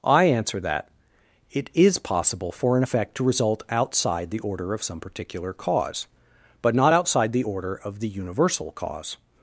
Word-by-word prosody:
I - - +7
answer 120 -11 +2
that, - - -3 0.6
It 140 0 -4
is 180 +2 +6
possible 90 +1 0
for 125 +4 +1
an 130 - +4
effect 125 -4 -1
to 130 - -2
result 120 -4 +2
outside 85 -7 0
the 110 - -4
order 100 -1 -5
of 110 - -7
some 80 -2 -5
particular 95 +3 -9
cause; - - -2 0.6
but 120 -1 +3
not 140 +6 +6
outside 170 -10 +4
the 125 +1 +1
order 95 -4 -5
of 100 0 -9
the 115 - -3
universal 95 -3 -1
cause. - - -8
110 Hz, 170 wpm, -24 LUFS, 95-130 Hz, 0.6 s, I